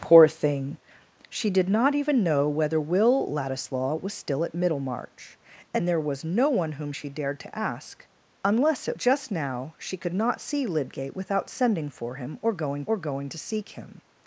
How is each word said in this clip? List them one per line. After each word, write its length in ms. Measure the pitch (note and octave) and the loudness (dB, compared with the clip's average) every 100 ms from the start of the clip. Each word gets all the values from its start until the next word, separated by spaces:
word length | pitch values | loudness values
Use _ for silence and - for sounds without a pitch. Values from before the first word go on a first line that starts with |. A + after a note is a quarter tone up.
Poor 260 | - E3 D#3 | 10 10 10
thing! 520 | - D3+ C#3+ C3+ - _ - _ _ - | 6 -2 0 -4 -8 _ -20 _ _ -14
she 200 | - G#3+ | -4 0
did 200 | F#3+ F3+ | 2 2
not 240 | G#3+ C4 | 4 4
even 300 | C#4+ D4 C#4 | 2 2 2
know 260 | F3+ D3 D3 | 4 4 2
whether 320 | D3 D3+ D#3+ | 2 2 0
Will 500 | D3+ F3+ A3+ C4+ - | 2 2 4 2 0
Ladislaw 640 | D3 C3+ C3 - C3 C3 | -2 -4 -6 -4 -2 -2
was 200 | D#3+ G3 | -2 -6
still 280 | - - C#3 | -8 -4 -2
at 120 | E3 | -2
Middlemarch, 840 | F3 F3+ C#3+ C3+ A#2+ - - - - - - - | 0 0 0 -2 -6 -10 -18 -20 -20 -20 -20 -6
and 120 | E3 F3 | -2 0
there 140 | E3+ | 0
was 220 | D3+ C#3 | 0 -4
no 260 | D#3+ F#3+ C#4+ | -2 0 2
one 240 | A#3 D#3 | 2 -2
whom 180 | C#3+ D3 | -4 -8
she 200 | C#3 C#3+ | -6 -8
dared 300 | C#3 C#3 C#3+ | -4 -4 -6
to 180 | - - | -10 -6
ask, 480 | G3 B2 - - - _ _ _ | -4 -6 -12 -20 -20 _ _ _
unless 420 | G3+ A3 D4 C#4+ - | 0 2 2 0 -4
it 100 | E3+ | -2
just 320 | B3 C#4 - | 0 0 -2
now 440 | F3 C#3+ B2 C#3+ - | -4 -2 -4 -8 -12
she 200 | - F3+ | -10 -6
could 160 | F3 | -4
not 280 | F3+ A3+ - | 0 -2 -2
see 240 | - C#4+ | -4 -4
Lydgate 520 | B3 D#3 C3 - C3+ - | 0 0 -2 -6 -8 -8
without 320 | F#3+ G3 - | -2 -4 -4
sending 400 | - B3 F#3 D3 | 0 0 2 -4
for 260 | - A#2+ | -6 -8
him 240 | C3 C3+ D#3 | -6 -8 -4
or 120 | A3+ | -4
going 320 | F3 D3 C#3+ | -2 -2 -2
or 120 | C#3 A3 | -2 -2
going 320 | D3+ C#3 C#3 | -2 -4 -6
to 80 | D#3+ | -10
seek 320 | - G#3+ G3+ | -6 -6 -6
him. 320 | - B2 - _ _ | -14 -14 -18 _ _